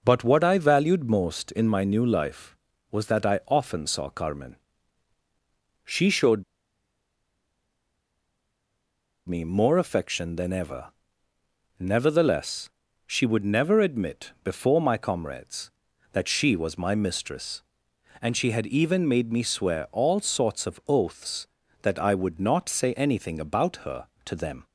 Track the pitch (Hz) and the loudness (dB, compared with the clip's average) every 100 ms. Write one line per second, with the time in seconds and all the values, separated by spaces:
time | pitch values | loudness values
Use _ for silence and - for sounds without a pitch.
0 | - 123 117 151 175 196 147 143 151 180 | 4 4 6 4 4 4 6 4 4 0
1 | 123 107 85 - - 107 113 101 98 104 | 2 2 0 -4 -6 0 2 2 2 2
2 | 120 95 73 - - _ _ _ _ 104 | 2 2 0 -6 -20 _ _ _ _ -6
3 | 107 110 107 101 - 143 131 85 73 - | 0 0 2 0 2 0 0 -6 -6 -6
4 | 69 - 80 71 64 62 _ _ _ _ | -6 -6 -6 -6 -12 -18 _ _ _ _
5 | _ _ _ _ _ _ _ _ - - | _ _ _ _ _ _ _ _ -10 0
6 | 185 - 131 107 - _ _ _ _ _ | 2 4 4 2 -2 _ _ _ _ _
7 | _ _ _ _ _ _ _ _ _ _ | _ _ _ _ _ _ _ _ _ _
8 | _ _ _ _ _ _ _ _ _ _ | _ _ _ _ _ _ _ _ _ _
9 | _ _ - 85 82 95 117 175 170 107 | _ _ -8 -6 -2 2 4 4 2 -2
10 | - - 85 85 90 92 78 65 - _ | -2 -6 -6 -4 -2 -2 -4 -10 -14 _
11 | _ _ _ _ _ _ _ _ 92 113 | _ _ _ _ _ _ _ _ 0 2
12 | 143 156 156 76 - - - _ _ _ | 4 4 4 2 -4 -12 -14 _ _ _
13 | - - 123 110 101 110 151 214 196 123 | -8 -2 2 2 2 0 2 2 2 0
14 | 82 - - _ 98 - 127 160 147 110 | -4 -6 -20 _ -8 -2 2 4 2 0
15 | - 90 78 64 - - - _ _ _ | -2 -4 -6 -12 -14 -14 -16 _ _ _
16 | _ 98 90 - 151 92 80 85 87 107 | _ -4 -2 0 2 2 -2 -2 -2 0
17 | 98 - - 65 - - _ _ _ _ | 0 -4 -10 -12 -12 -14 _ _ _ _
18 | _ - 117 120 123 110 107 139 160 185 | _ -6 -4 -2 -2 -2 -2 0 2 2
19 | 165 123 117 117 117 - 92 80 - 107 | 2 0 0 -2 -2 -2 -2 -2 -4 -2
20 | 143 196 - - 113 - 104 - - 143 | 0 0 -2 0 -2 -2 -8 -8 0 0
21 | 87 - - - - _ _ _ 104 90 | 0 -6 -10 -10 -12 _ _ _ -2 0
22 | 98 98 92 82 101 165 - - 127 120 | 0 2 0 0 0 0 -2 -2 -2 0
23 | 143 110 - 80 76 107 175 - - 64 | 0 0 -4 -8 -4 0 -2 -4 -10 -10
24 | - _ - 80 80 64 - | -12 _ -10 -6 -6 -8 -16